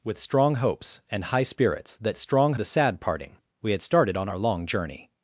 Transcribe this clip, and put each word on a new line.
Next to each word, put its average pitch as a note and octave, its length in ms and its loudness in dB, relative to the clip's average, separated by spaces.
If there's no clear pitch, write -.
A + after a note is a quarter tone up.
With G#2+ 140 -4
strong C#3 380 2
hopes A#2+ 440 -2
and G2 140 -4
high B2+ 180 0
spirits - 540 0
that G#2+ 200 -4
strong C#3+ 400 2
the G#2+ 80 -2
sad C3 340 0
parting, D2+ 380 -6
we G#2+ 120 -2
had F#2+ 100 -2
started A2+ 340 4
on F#2+ 100 -2
our F#2 120 -6
long G2 260 0
journey. E2+ 460 -6